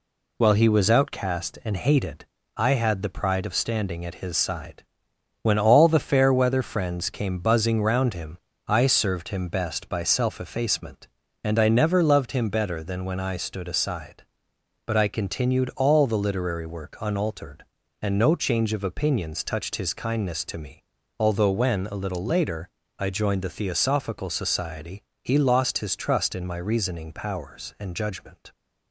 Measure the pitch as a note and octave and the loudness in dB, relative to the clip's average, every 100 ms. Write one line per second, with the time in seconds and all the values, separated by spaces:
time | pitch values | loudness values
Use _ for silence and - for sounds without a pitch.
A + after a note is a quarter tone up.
0 | _ _ _ _ A2 G#2 A2+ G#2+ G2 A#2+ | _ _ _ _ 4 6 6 6 6 4
1 | D#3+ - F#2+ F2 - - A2+ F#2+ C3+ D3 | 2 -4 -4 -4 -6 -8 -6 -2 2 2
2 | F#2 D2 - _ _ - A#2 C3 A2+ G2+ | 0 -10 -20 _ _ -2 0 2 2 0
3 | G2 - G2 F#2+ F#2 - - A2+ G2 E2+ | -2 -2 0 0 -2 -4 -2 -2 -2 -4
4 | F2 - F#2 E2 - F2 D2+ - _ _ | -6 -6 -4 -2 -2 -4 -8 -16 _ _
5 | _ _ _ _ A2 G#2 G#2+ C3 D#3+ D#3 | _ _ _ _ 2 4 8 8 8 4
6 | - C#3 C3+ B2+ B2+ C3 - G#2+ F2+ F2 | 2 4 4 4 2 0 -2 -2 -2 -2
7 | - - G2+ F#2 F#2+ A#2 A2 A2+ G#2+ B2 | -6 -4 -4 0 2 2 2 2 2 2
8 | C3 F2+ D#2 E2 _ _ - A2 C3 - | 0 -2 -10 -12 _ _ 0 2 4 4
9 | G2+ F2+ - F#2+ F2+ F#2 E2+ - - F2+ | 2 -2 -2 -4 -2 -2 -2 -6 -6 -4
10 | F2 - A#2 - F2+ A#2+ A#2 - D#2+ - | 0 0 0 -2 -8 -4 -2 -4 -6 -16
11 | - _ _ _ G#2+ G#2+ A2 A2+ D#3+ F3+ | -20 _ _ _ 0 2 4 4 4 4
12 | D#3+ C#3+ B2 C3 A2+ A2 G2+ E2 D#2 F2+ | 4 4 2 -2 0 0 -2 -4 -4 -4
13 | F#2 F#2 F#2+ F2+ - F#2+ F2 E2+ - E2+ | -4 -4 -4 -4 -6 -8 -6 -4 -4 -6
14 | D2+ - _ _ _ _ _ _ - G#2+ | -10 -20 _ _ _ _ _ _ -2 0
15 | G#2 - G2 - B2 B2+ B2+ - C3+ D#3 | 2 0 -4 -2 0 0 -2 0 2 4
16 | C3+ A2 G2+ F#2+ F2+ E2 E2 E2 D2+ - | 4 2 0 0 -2 -4 -6 -10 -12 -8
17 | G#2+ G2+ G#2+ - D2 C#2+ - _ _ _ | -4 -2 -2 -4 -14 -16 -20 _ _ _
18 | G#2 G2+ A#2+ E3 - A#2 A2 G#2 F#2+ - | -2 2 2 2 0 0 0 0 -2 -2
19 | D3+ B2 E2 D#2+ - A2 - - F#2+ - | 0 0 -2 -6 -6 -6 -6 -6 -6 -4
20 | A2+ A2+ F#2+ E2 - E2 D2 - _ _ | -4 -2 -2 -4 -8 -10 -10 -16 _ _
21 | _ _ G#2+ G#2 G#2 F#2+ B2+ G2 F#2+ G2+ | _ _ 0 4 2 2 0 0 -2 -4
22 | F#2 F2+ G#2 F3 B2 D#2+ E2 _ _ - | -4 -4 0 0 0 -4 -8 _ _ -6
23 | G2 F#2+ G#2 G2 F2+ - G2+ E2+ - C#3 | -4 0 0 0 -2 -4 -2 0 0 0
24 | - A2 F#2 - - - E2+ F2 D#2+ G2 | -2 -6 -6 -4 -4 -4 -4 -8 -10 -12
25 | _ _ - C#3+ C3+ B2 B2+ - G#2 - | _ _ 0 2 4 2 0 -4 -4 -4
26 | - B2 - F#2+ F2+ F2 F#2 A#2 F#2 E2+ | 0 0 0 -4 -4 -4 -2 0 -2 -6
27 | D#2+ - G#2+ F#2 C#2 - - _ G2 F2 | -8 -8 -6 -6 -8 -14 -16 _ -8 -4
28 | G#2+ F#2 - - - _ _ _ _ | -4 -6 -16 -20 -20 _ _ _ _